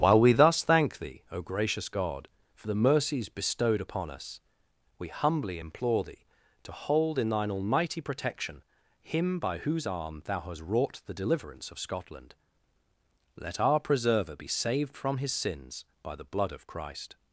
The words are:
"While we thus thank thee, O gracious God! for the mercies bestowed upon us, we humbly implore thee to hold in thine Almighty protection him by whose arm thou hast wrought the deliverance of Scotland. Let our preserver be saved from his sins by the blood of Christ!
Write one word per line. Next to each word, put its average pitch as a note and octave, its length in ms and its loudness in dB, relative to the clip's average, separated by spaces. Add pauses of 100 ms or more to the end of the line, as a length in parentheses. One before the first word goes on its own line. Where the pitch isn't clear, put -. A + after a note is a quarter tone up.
"While G2+ 180 8
we A#2+ 140 8
thus D3+ 300 6
thank D#3+ 340 4
thee, D2 240 -10 (100)
O F2+ 120 -6
gracious G2+ 440 -2
God! D#2+ 400 -4 (280)
for - 120 -20
the G#2 60 -2
mercies C3 560 2
bestowed - 500 0
upon F2+ 300 -6
us, - 300 -12 (580)
we F2 120 -8
humbly C#3 500 -2
implore G2 480 0
thee - 200 -14 (380)
to - 80 -12
hold D#3 480 2
in A2+ 80 2
thine G#2+ 240 0
Almighty A2+ 480 0
protection - 640 -6 (400)
him F3+ 360 -2
by F#2 180 -2
whose D#3 280 -2
arm D#2+ 380 -4
thou G2 160 -2
hast E2 220 -8
wrought G#2+ 440 0
the G2 80 -10
deliverance F#2+ 560 -4
of - 100 -12
Scotland. D2 560 -10 (1000)
Let F2 240 -8
our C#3+ 220 4
preserver A2+ 560 2
be D2 100 -14
saved C#3 480 -2
from C3+ 220 -2
his C3 160 -4
sins C#2+ 500 -6 (180)
by D2+ 140 -8
the D2 80 -14
blood F#2+ 300 -2
of C#2 120 -16
Christ! - 520 -10 (160)